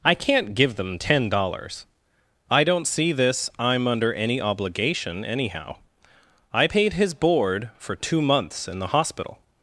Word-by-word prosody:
"I 170 - +6
can't 265 - +1
give 130 -2 +4
them 95 -2 -6
ten 125 - +2
dollars. 100 -3 -4 0.6
I 145 - +6
don't 175 0 +1
see 160 +2 +1
this 130 -3 +1
I'm 125 +1 +1
under 115 -1 +1
any 120 +5 -2
obligation, 100 - -2
anyhow. 110 - -5 0.7
I - - +4
paid 210 +2 +2
his 200 -1 +1
board 120 - +1
for - - -8
two 165 -1 -1
months 140 -8 0
in 95 0 -9
the 95 -1 -6
hospital." - - -2
125 Hz, 155 wpm, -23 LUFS, 100-155 Hz, 0.7 s, I